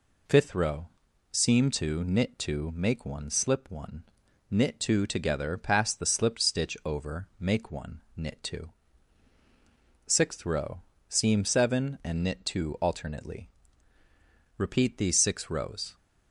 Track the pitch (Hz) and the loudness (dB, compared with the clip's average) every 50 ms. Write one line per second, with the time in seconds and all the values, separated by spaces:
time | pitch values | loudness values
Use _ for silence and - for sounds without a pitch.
0 | _ _ _ _ _ - - 143 - - - 92 85 76 73 73 85 - _ _ | _ _ _ _ _ 6 6 6 6 4 0 0 0 0 0 -4 -10 -14 _ _
1 | _ _ _ _ _ _ - - - - 120 120 131 139 - - - 78 78 82 | _ _ _ _ _ _ -2 0 4 6 6 6 6 4 2 0 -2 0 0 0
2 | 90 90 92 113 131 - - - - - 76 73 73 82 82 85 90 107 127 - | 0 2 2 2 2 0 -4 -8 -4 -4 -2 -2 -2 -4 -4 -2 0 0 0 -2
3 | - 69 69 73 73 73 - - - 127 131 135 _ - - 76 - - - 80 | -6 -10 -8 -8 -8 -4 -4 -2 0 0 0 0 _ -12 -12 -12 -10 -12 -12 -14
4 | - _ _ _ _ _ _ _ _ _ 98 101 127 - - _ - - 110 101 | -16 _ _ _ _ _ _ _ _ _ 2 2 2 2 0 _ 0 2 2 2
5 | 98 - - 95 78 80 73 69 71 73 87 - - - 104 104 110 - - _ | 2 0 -2 -2 0 0 0 0 -2 -4 -4 -6 0 2 2 2 2 0 -4 _
6 | 87 - - - 113 113 113 - - - - 85 82 - - - _ 80 76 73 | -2 -2 0 2 0 0 0 0 -2 0 0 0 -2 -2 -6 -8 _ -4 -4 -4
7 | 73 - 76 85 92 _ _ _ 87 92 107 220 - - 82 69 - - 78 - | -4 -6 -6 -8 -8 _ _ _ 0 0 0 0 -2 -6 -10 -10 -10 -10 -14 -16
8 | _ _ - - 80 73 - _ - - - 73 78 80 _ _ _ _ _ _ | _ _ -10 -6 -6 -6 -8 _ -12 -10 -10 -10 -12 -14 _ _ _ _ _ _
9 | _ _ _ _ _ _ _ _ _ _ _ _ _ _ _ _ _ _ _ _ | _ _ _ _ _ _ _ _ _ _ _ _ _ _ _ _ _ _ _ _
10 | _ - - - 165 - - - - 87 80 73 69 - - 90 - _ _ _ | _ -2 2 2 2 0 0 -8 -4 -2 0 0 -2 -4 -10 -12 -14 _ _ _
11 | _ _ - - - 110 110 104 101 - - 127 123 117 127 127 135 139 139 - | _ _ -4 0 4 4 4 4 2 2 4 4 4 4 2 0 -2 -2 -6 -8
12 | - 85 82 82 85 92 - - - - - 95 82 76 - - 90 87 82 - | -6 -4 -2 0 0 0 -2 -2 -8 -6 -4 -2 -2 -2 -2 0 0 0 0 -2
13 | - 78 76 - - - - - - - _ _ _ _ _ _ _ _ _ _ | -8 -8 -8 -8 -10 -12 -12 -12 -14 -18 _ _ _ _ _ _ _ _ _ _
14 | _ _ _ _ _ _ _ _ _ _ _ - 98 - - 131 127 120 - - | _ _ _ _ _ _ _ _ _ _ _ -4 -4 0 2 2 2 2 0 0
15 | 107 92 80 - - 101 95 - - - 85 73 55 50 - - - - - _ | 0 2 4 4 2 2 0 -4 -6 -4 -4 -4 -4 -6 -8 -10 -10 -12 -12 _
16 | _ _ _ _ _ _ | _ _ _ _ _ _